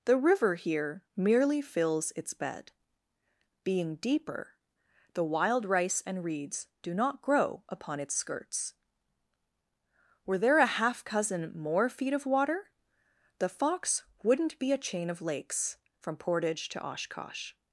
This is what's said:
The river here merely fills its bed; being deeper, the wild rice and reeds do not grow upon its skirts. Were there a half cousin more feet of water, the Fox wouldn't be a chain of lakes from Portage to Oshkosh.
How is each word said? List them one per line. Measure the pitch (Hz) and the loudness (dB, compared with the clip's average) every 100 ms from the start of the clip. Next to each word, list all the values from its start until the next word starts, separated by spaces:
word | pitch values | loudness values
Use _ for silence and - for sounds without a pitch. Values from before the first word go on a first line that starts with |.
The | - 262 | 4 4
river | 294 392 214 | 6 4 4
here | 175 170 156 151 165 _ | 0 -2 -2 -2 -8 _
merely | - 190 233 285 294 | 0 4 4 4 2
fills | 277 170 165 160 160 | -2 0 2 0 -2
its | - - | -6 -10
bed; | - 139 - - _ _ _ _ _ _ _ _ _ | -6 -6 -8 -14 _ _ _ _ _ _ _ _ _
being | - 185 165 156 | -2 0 -2 -4
deeper, | 233 294 - 139 - _ _ _ _ _ _ | 0 0 -2 -10 -10 _ _ _ _ _ _
the | - | -2
wild | 165 156 185 247 | 0 2 2 2
rice | 202 190 180 - | 2 2 2 -2
and | - 185 | -4 -4
reeds | 170 151 143 - - _ | -4 -4 -6 -10 -12 _
do | 175 | -6
not | 175 262 277 | 0 0 -2
grow | - 285 165 - - | 2 2 2 -2 -10
upon | 180 - 143 | -12 -8 -8
its | 143 | -4
skirts. | - - 143 - - - _ _ _ _ _ _ _ _ _ _ _ _ _ _ _ | -4 -4 -10 -8 -8 -8 _ _ _ _ _ _ _ _ _ _ _ _ _ _ _
Were | - 190 | -4 2
there | 226 311 | 4 6
a | 247 | 6
half | - 226 240 | 4 0 0
cousin | - 214 214 180 160 - | -2 -2 0 -2 -4 -6
more | 151 170 247 | 0 2 2
feet | - 269 | 0 -2
of | 277 269 | -2 0
water, | 269 277 349 - _ _ _ _ _ _ _ | 2 2 -2 -8 _ _ _ _ _ _ _
the | 185 | -4
Fox | - - 359 - - - _ | 0 0 0 -2 -4 -6 _
wouldn't | 208 262 320 - | 2 2 2 -2
be | 262 | -2
a | 277 | -2
chain | - 180 170 | -2 -4 -4
of | 170 | -4
lakes | 160 143 - - - - _ _ | -4 -4 -6 -6 -6 -8 _ _
from | - 151 | -10 -6
Portage | - 170 165 160 - | -2 0 0 -2 -8
to | - | -8
Oshkosh. | 139 131 - - - - - _ _ | -8 -10 -10 -10 -12 -12 -14 _ _